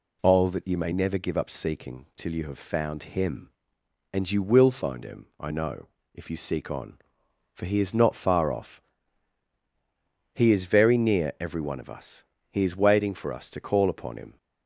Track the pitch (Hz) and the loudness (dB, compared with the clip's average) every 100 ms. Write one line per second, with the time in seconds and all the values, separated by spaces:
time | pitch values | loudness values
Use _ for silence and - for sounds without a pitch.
0 | _ _ 92 92 92 90 - 90 85 92 | _ _ 4 6 4 -2 -4 -2 -2 -2
1 | 95 95 90 82 - - 82 78 65 64 | -2 -2 -2 -4 -4 -4 -4 -4 -8 -14
2 | 67 - 85 82 76 67 - 80 76 76 | -18 -10 -6 -6 -6 -10 -6 -4 -4 -8
3 | - 92 92 60 - _ _ _ _ _ | -8 -2 -2 -4 -14 _ _ _ _ _
4 | _ 98 92 101 98 123 131 123 69 62 | _ -4 -2 -2 4 6 6 4 -6 -6
5 | 55 50 53 _ 73 78 78 53 - _ | -12 -16 -20 _ -6 -4 -4 -6 -16 _
6 | _ - - 82 - 80 - 69 53 - | _ -18 -10 -6 -2 -4 -4 -8 -8 -18
7 | _ _ _ _ _ - 90 104 98 113 | _ _ _ _ _ -10 -2 0 0 4
8 | 117 - 95 90 78 57 - - _ _ | 4 4 0 2 2 -4 -10 -20 _ _
9 | _ _ _ _ _ _ _ _ _ _ | _ _ _ _ _ _ _ _ _ _
10 | _ _ _ - 117 101 92 104 110 120 | _ _ _ 2 4 4 4 6 6 4
11 | 113 98 76 - 85 85 73 67 57 55 | 2 2 0 -4 -6 -4 -6 -8 -10 -14
12 | - - _ _ _ 101 95 90 101 104 | -16 -18 _ _ _ -2 -2 4 4 4
13 | 101 90 76 62 - - - 101 98 - | 2 -6 -8 -8 -10 -12 0 2 2 -2
14 | 62 57 55 - _ _ | -10 -12 -16 -20 _ _